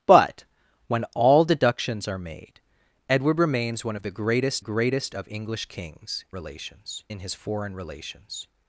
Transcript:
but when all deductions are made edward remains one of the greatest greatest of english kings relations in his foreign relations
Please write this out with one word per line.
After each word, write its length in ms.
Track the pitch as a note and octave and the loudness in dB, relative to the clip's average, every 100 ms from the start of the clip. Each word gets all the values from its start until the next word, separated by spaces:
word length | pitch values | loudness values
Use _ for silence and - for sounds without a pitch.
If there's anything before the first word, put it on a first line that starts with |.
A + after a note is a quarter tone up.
but 400 | - F3 E2 - - _ _ _ _ | 10 8 8 -6 -20 _ _ _ _
when 180 | A#2 A2+ | -4 -4
all 300 | - A#2+ D3 | 2 6 8
deductions 600 | D#3+ D#3 B2 - - G#2+ G#2 | 6 4 2 0 -6 -6 -6
are 100 | F#2+ | -8
made 420 | E2+ D#2 - _ _ _ _ _ - | -10 -14 -18 _ _ _ _ _ -2
edward 300 | C3+ C#3 D#3+ | 0 2 2
remains 460 | E3 B2+ A#2 A#2 | 2 0 -2 -4
one 100 | A2+ | -6
of 100 | G#2 | -6
the 80 | G2+ | -8
greatest 540 | F#2 G#2+ A#2+ C3 - | -4 0 0 0 -4
greatest 540 | - G#2+ B2 C3+ - | -4 0 0 -2 -6
of 140 | F#2+ F#2+ | -10 -10
english 380 | G#2+ A2 A2 - | -10 -8 -8 -8
kings 580 | - E2+ C#2+ - - - | -10 -12 -14 -12 -12 -10
relations 720 | F#2+ D#2 D2 - - - - _ | -12 -12 -12 -16 -16 -16 -16 _
in 140 | G2+ | -12
his 140 | F#2 | -12
foreign 400 | - - G#2 G2+ | -10 -6 -6 -6
relations 720 | F#2 E2+ C#2+ - - _ - - _ | -8 -10 -12 -14 -16 _ -16 -16 _